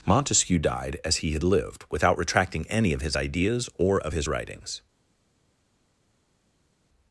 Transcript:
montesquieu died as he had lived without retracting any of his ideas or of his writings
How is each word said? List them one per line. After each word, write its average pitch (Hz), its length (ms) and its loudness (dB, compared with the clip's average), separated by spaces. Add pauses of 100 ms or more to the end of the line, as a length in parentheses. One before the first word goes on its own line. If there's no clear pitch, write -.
montesquieu 104 520 4
died 65 480 -2
as 87 120 0
he 80 160 -2
had 78 100 -2
lived 90 480 0
without 90 260 4
retracting 90 500 0
any 104 260 2
of 65 80 -2
his 76 140 -4
ideas 87 600 0
or 95 240 2
of 76 140 -4
his 73 180 -2
writings - 540 -6 (2250)